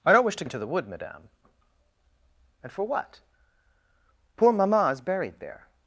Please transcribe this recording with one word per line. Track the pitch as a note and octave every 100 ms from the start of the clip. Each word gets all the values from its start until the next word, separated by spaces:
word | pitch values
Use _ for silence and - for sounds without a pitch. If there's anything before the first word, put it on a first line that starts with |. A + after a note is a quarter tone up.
'I | E3
don't | A3
wish | A#3 -
to |
into | D3+ A2+
the | G#2+
wood, | F3 G#2+
Madame.' | F2 - - - _ _ _ _ _ _ _ _ _ _ _ _ _
'And | B2+
for | - G#3+
what?' | C#4 - - _ _ _ _ _ _ _ _ _ _ _ -
'Poor | A#3
mamma | G#3+ G3 G#3+ E3
is | C3+
buried | C3+ F#3+ A#2 D#2+
there.' | D2+ - - _